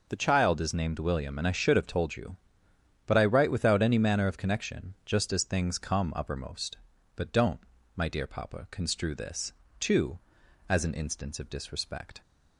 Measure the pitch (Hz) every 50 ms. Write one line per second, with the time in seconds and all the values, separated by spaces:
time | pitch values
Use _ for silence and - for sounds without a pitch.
0 | _ _ - 101 - - 139 143 123 95 85 78 82 78 - 85 80 80 80 78
1 | 78 85 87 80 71 69 69 73 82 90 90 - - - 143 104 - - - 90
2 | 85 76 - - - - 92 _ _ _ _ _ _ _ _ _ _ _ _ _
3 | _ - 107 110 107 104 107 131 147 - 143 113 - 113 107 98 113 117 123 113
4 | 110 107 104 101 98 95 - - - 95 101 107 - - - - 92 92 95 _
5 | _ - - 104 - - 95 92 - _ - 95 90 90 82 - - - 95 98
6 | 95 80 - - 73 - 71 67 65 - 95 - - - - - - _ _ _
7 | _ _ _ - 104 - - 117 120 98 - - - - - _ _ _ _ -
8 | 85 78 - 76 65 - - - - - - - - - - - 85 82 - -
9 | - 78 71 64 55 - - - - - - _ _ _ _ - - - 214 151
10 | 80 64 - - _ _ _ _ _ _ _ _ _ - 95 87 80 82 - 78
11 | 78 73 - - 73 71 - - 71 - - 71 - - - - - _ 73 -
12 | - - - - _ _ _ _ _ _ _